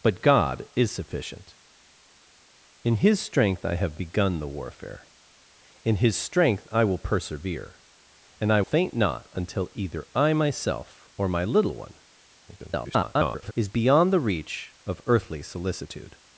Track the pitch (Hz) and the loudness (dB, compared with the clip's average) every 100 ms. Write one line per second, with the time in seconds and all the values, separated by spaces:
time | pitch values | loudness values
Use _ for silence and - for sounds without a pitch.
0 | 113 98 143 135 73 64 - - 117 - | 0 2 4 4 2 -2 -6 0 0 -2
1 | 80 73 - - - - _ _ _ _ | -8 -8 -8 -14 -20 -20 _ _ _ _
2 | _ _ _ _ _ _ _ _ 120 110 | _ _ _ _ _ _ _ _ 0 4
3 | 196 208 - - 104 92 87 87 87 78 | 4 4 0 2 2 2 -2 -2 -2 -4
4 | 85 107 98 85 73 71 62 - 50 - | -4 0 0 0 -4 -8 -10 -12 -14 -14
5 | - _ _ _ _ _ _ - 113 101 | -18 _ _ _ _ _ _ -6 -2 2
6 | 117 - - 180 156 98 - 110 107 90 | 2 0 -2 4 4 2 -2 2 2 0
7 | - 98 - 73 92 76 50 - _ _ | 0 -2 -2 -8 -6 -6 -10 -20 _ _
8 | _ _ _ - 107 107 98 156 185 117 | _ _ _ -4 2 2 4 0 0 0
9 | 95 58 - - 90 - 92 117 92 82 | 0 0 -8 -6 -4 -4 -4 -4 -6 -6
10 | - 123 151 156 151 - - 58 - - | -4 0 2 2 0 -2 -4 -4 -8 -20
11 | - - 95 87 92 180 143 58 50 - | -18 -4 0 0 2 2 0 -4 -14 -18
12 | _ _ _ _ - - - 73 60 - | _ _ _ _ -20 -18 -6 -6 -2 -2
13 | - - 73 53 - 120 104 117 117 147 | -2 -2 -2 -4 -6 -4 -2 0 4 4
14 | 180 185 120 85 76 - - _ - 90 | 4 2 0 -2 -4 -12 -14 _ -8 -6
15 | - 117 - 78 - 87 92 - 78 92 | 2 2 2 -10 -8 -6 -4 -4 -10 -12
16 | - - _ | -14 -20 _